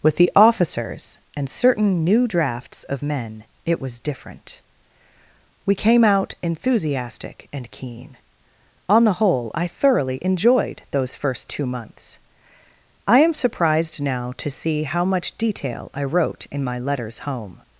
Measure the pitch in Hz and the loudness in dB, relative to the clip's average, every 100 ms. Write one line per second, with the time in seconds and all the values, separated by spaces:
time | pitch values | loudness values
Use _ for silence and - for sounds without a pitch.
0 | 156 - 175 - 226 226 175 - 110 - | 2 4 4 8 6 6 0 0 -4 -6
1 | - - _ - 139 - 247 247 208 180 | -6 -8 _ -6 -4 2 2 4 0 2
2 | 160 226 240 175 143 120 - - - 135 | 2 2 2 0 0 -4 -8 -8 -6 -4
3 | 143 143 113 110 - _ - 170 135 120 | -4 -4 -6 -10 -18 _ -4 -2 -4 -6
4 | - 135 - - - - _ _ _ _ | -6 -8 -12 -14 -14 -16 _ _ _ _
5 | _ _ _ _ _ _ - 196 214 240 | _ _ _ _ _ _ -4 0 4 4
6 | 226 196 190 - 170 165 254 240 156 135 | 4 2 -2 -6 -4 -2 0 0 0 -4
7 | 120 - - - - 139 120 - 127 117 | -4 -8 -8 -14 -12 -10 -10 -10 -10 -10
8 | 101 131 _ _ _ _ _ _ - 214 | -16 -20 _ _ _ _ _ _ 2 4
9 | 233 180 214 131 117 - 175 - 277 208 | 4 4 2 2 -2 -4 -6 2 4 4
10 | 131 131 185 180 214 254 120 113 - 139 | 0 -2 0 4 4 4 0 -6 -4 -2
11 | 127 - 143 123 - - 131 123 110 - | -2 -2 -4 -4 -6 -4 -4 -4 -8 -10
12 | - - _ _ _ _ _ _ _ _ | -8 -8 _ _ _ _ _ _ _ _
13 | - 247 330 311 240 - 165 156 160 - | 2 4 4 2 -2 0 2 2 0 -2
14 | 143 127 123 123 147 - 165 151 147 170 | -2 -2 -4 -6 -6 -2 -2 -2 -2 -2
15 | 185 185 - - 226 - 127 120 - - | 0 0 -4 -2 -2 -2 -4 -6 -10 -6
16 | 139 170 131 - - 143 131 123 127 139 | -2 0 0 -4 -8 -4 -4 -4 -4 -4
17 | 113 - - 127 101 - _ | -4 -6 -6 -6 -8 -14 _